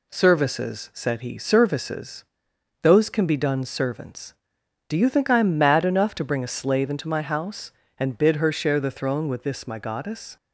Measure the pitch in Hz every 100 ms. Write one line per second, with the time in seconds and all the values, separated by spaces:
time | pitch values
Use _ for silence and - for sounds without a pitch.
0 | _ - 185 165 139 - 117 110 - -
1 | 123 117 123 120 - 214 226 139 - 90
2 | - - _ _ _ _ _ _ 156 196
3 | 214 - 180 147 139 135 127 - 131 117
4 | - - - _ _ _ _ _ _ 156
5 | 254 285 269 240 208 156 143 156 180 185
6 | 202 - 139 139 123 - 135 135 135 143
7 | 160 156 143 156 180 208 - _ _ _
8 | 135 117 156 151 156 151 156 147 135 -
9 | 131 143 156 123 139 135 - 113 113 113
10 | 185 220 - - _